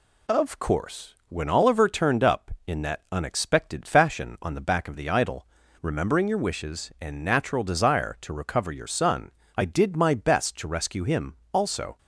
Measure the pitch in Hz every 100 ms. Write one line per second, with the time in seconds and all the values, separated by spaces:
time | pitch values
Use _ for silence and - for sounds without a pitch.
0 | _ _ - 226 302 - - 90 - -
1 | - _ _ 85 76 104 226 226 214 -
2 | 156 120 127 71 - - - 78 76 76
3 | _ 90 73 - - 160 - - - 147
4 | 165 - 60 58 85 69 69 87 - 71
5 | 71 110 127 64 _ _ _ _ 82 76
6 | 95 156 202 220 107 80 76 82 - -
7 | 78 73 82 127 - 131 95 85 117 135
8 | 57 - - 76 - 127 87 69 57 -
9 | 170 69 50 _ _ - 92 156 208 160
10 | 165 127 - 120 - - 76 82 - 98
11 | 90 151 69 - _ 190 202 - - -